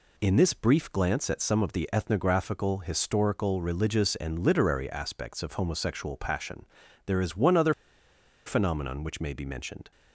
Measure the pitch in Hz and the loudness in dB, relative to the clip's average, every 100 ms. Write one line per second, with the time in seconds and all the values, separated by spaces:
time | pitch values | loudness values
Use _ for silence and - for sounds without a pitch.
0 | _ _ 98 101 180 - 110 156 - 98 | _ _ 4 6 4 4 4 4 2 0
1 | 90 113 - - - 110 95 90 78 107 | 2 2 -2 -4 0 0 0 -2 -2 -2
2 | - 104 92 92 - 101 98 95 90 82 | 0 0 2 0 0 -2 0 -2 -2 -4
3 | - 107 104 101 101 95 85 87 107 110 | -2 2 2 0 0 0 0 0 2 2
4 | 98 - 80 82 104 180 95 67 67 73 | 0 -2 -4 0 2 4 2 2 -4 -8
5 | 71 - 58 - 78 - 87 80 90 - | -8 -10 -10 -8 -8 -4 -2 -2 -4 -4
6 | 76 67 - 73 - - - - - - | -8 -6 -4 -4 -6 -12 -16 -20 -20 -14
7 | - 92 92 85 143 180 160 151 _ _ | -2 0 0 2 4 4 2 0 _ _
8 | _ _ _ _ - 120 95 78 67 67 | _ _ _ _ -4 0 2 0 -4 -4
9 | 78 - 76 67 69 65 - - - _ | -6 -4 -6 -4 -6 -6 -10 -12 -16 _
10 | _ | _